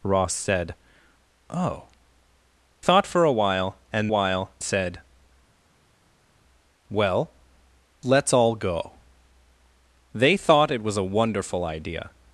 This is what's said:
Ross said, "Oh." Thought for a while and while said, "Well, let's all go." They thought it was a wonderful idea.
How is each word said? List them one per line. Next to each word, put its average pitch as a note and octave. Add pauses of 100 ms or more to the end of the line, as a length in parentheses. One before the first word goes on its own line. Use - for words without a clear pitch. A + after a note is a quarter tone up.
Ross F#2+
said, F2+ (720)
"Oh." E3+ (960)
Thought F#3+
for F3
a D3+
while F#2+ (140)
and G#2+
while F#2+
said, F#2 (1900)
"Well, G#2 (680)
let's C3+
all A#2
go." F#2 (1200)
They B2+
thought D3+
it A#2
was G#2+
a G2+
wonderful G2
idea. D#2+ (240)